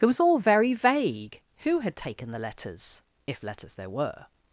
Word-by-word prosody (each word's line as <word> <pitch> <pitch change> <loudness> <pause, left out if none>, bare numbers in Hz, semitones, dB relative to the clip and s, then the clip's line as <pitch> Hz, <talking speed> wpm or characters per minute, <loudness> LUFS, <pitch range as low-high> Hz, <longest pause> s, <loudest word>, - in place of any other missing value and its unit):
It 225 - +8
was 250 - +3
all 345 -2 +6
very 220 +3 +5
vague. 230 - +1 0.2
Who 330 +3 +1
had 180 - -4
taken 125 -2 -9
the 115 - -8
letters, 110 -1 -3 0.2
if - - -8
letters - - -8
there 95 -1 -12
were? - - -5
220 Hz, 185 wpm, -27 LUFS, -, 0.2 s, It